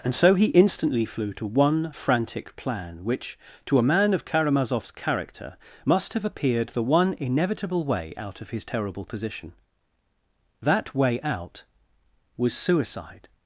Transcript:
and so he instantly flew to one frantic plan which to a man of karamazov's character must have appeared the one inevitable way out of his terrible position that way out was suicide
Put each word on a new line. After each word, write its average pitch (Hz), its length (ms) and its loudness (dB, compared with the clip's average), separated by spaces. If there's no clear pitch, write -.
and 131 120 0
so 185 180 8
he 196 140 4
instantly 160 580 4
flew 107 280 -6
to - 120 -6
one 147 460 2
frantic - 640 -2
plan 87 480 -8
which - 340 -4
to 135 140 4
a 117 40 4
man 190 300 4
of 170 100 0
karamazov's 143 680 0
character - 640 -6
must 175 280 2
have 208 120 -4
appeared 117 440 0
the 120 140 -2
one 175 320 2
inevitable 175 680 -2
way 92 340 -4
out 101 240 -10
of 107 100 -12
his 113 120 -4
terrible 101 420 -4
position 104 480 -8
that 170 320 0
way 127 280 2
out 95 420 -6
was 120 160 0
suicide 95 760 -2